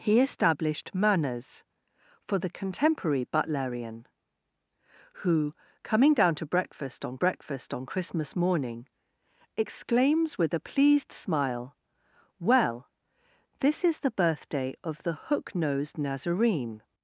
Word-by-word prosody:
He 215 +1 +5
established 160 - +1
manners 155 - 0 0.6
for 195 - -2
the 180 - -3
contemporary 190 - 0
Butlerian 125 -7 -3 1.2
who, 155 -4 +1 0.3
coming 265 +8 +5
down 180 - +5
to 160 - -5
breakfast 150 -5 -3
on 125 +1 -7
breakfast 145 -5 -2
on 130 +1 -6
Christmas 170 -4 -4
morning, 140 -10 -1 0.7
exclaims 275 +8 +1
with 165 -2 +1
a 165 - +1
pleased 285 - +3
smile, 135 -6 -2 0.6
"Well, 175 - +3 0.7
this 300 +6 +2
is 335 -3 +2
the 270 - +1
birthday 150 -6 -1
of 160 -2 -6
the 170 - -2
hook 255 - -3
nosed 150 -2 -1
Nazarene!" 145 - -1
165 Hz, 115 wpm, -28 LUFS, 140-215 Hz, 1.2 s, He